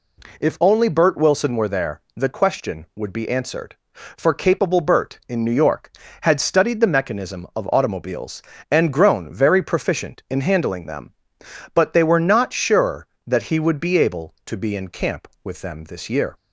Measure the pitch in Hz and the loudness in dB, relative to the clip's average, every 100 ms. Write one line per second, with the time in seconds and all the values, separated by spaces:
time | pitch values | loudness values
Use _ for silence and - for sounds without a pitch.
0 | _ _ - - 151 - 180 220 226 151 | _ _ -20 -4 -4 2 2 4 2 4
1 | 180 160 156 143 139 120 107 95 82 - | 2 4 2 2 -2 -2 -2 -2 -4 -6
2 | _ - 131 - 190 - 107 80 76 - | _ -6 -6 0 0 0 -8 -10 -12 -8
3 | 104 101 110 127 123 - - - _ - | -6 -6 -4 -4 -4 -10 -12 -18 _ -20
4 | - - 165 147 190 185 180 180 151 147 | -20 -2 -2 2 0 2 2 2 2 2
5 | - - - 120 113 120 151 - - - | 0 -14 -8 -4 0 2 2 2 -8 -20
6 | - - 175 147 - 185 202 220 220 143 | -20 -2 0 0 2 2 2 2 2 2
7 | - 101 92 92 87 110 98 135 131 95 | -2 -8 -6 -10 -8 -8 0 0 0 -4
8 | 92 78 60 - - - - 156 165 131 | -8 -10 -10 -14 -18 -20 -2 0 2 4
9 | 185 107 78 90 139 185 - 156 - 165 | 4 2 -4 2 4 4 0 -2 -2 -4
10 | 78 - _ 135 135 190 127 92 82 76 | -6 -14 _ -4 0 0 0 -6 -8 -10
11 | 60 _ _ _ - - - - 160 170 | -12 _ _ _ -20 -20 -2 0 4 2
12 | 160 165 170 220 247 - - 202 104 76 | 4 4 4 2 0 -4 2 2 2 -4
13 | - _ - 120 - 160 156 151 175 180 | -14 _ -2 -2 0 0 0 -2 0 2
14 | 117 85 80 _ - 101 107 101 95 - | 2 -2 -10 _ -10 -6 -4 -4 -8 -6
15 | 170 78 - _ 98 90 90 80 78 87 | -6 -6 -14 _ -12 -10 -10 -10 -14 -14
16 | - 131 101 - _ | -4 -4 -4 -8 _